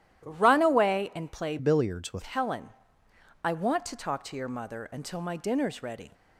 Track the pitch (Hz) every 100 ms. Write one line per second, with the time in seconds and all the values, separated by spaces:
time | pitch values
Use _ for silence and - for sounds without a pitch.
0 | _ _ 147 160 220 285 330 254 202 196
1 | 202 170 160 - 160 151 139 156 113 90
2 | 85 95 - 262 247 123 - _ _ _
3 | _ _ - _ 170 165 208 320 240 240
4 | 170 139 - 139 127 123 113 113 113 127
5 | 143 175 175 175 202 262 247 - 123 113
6 | 90 _ _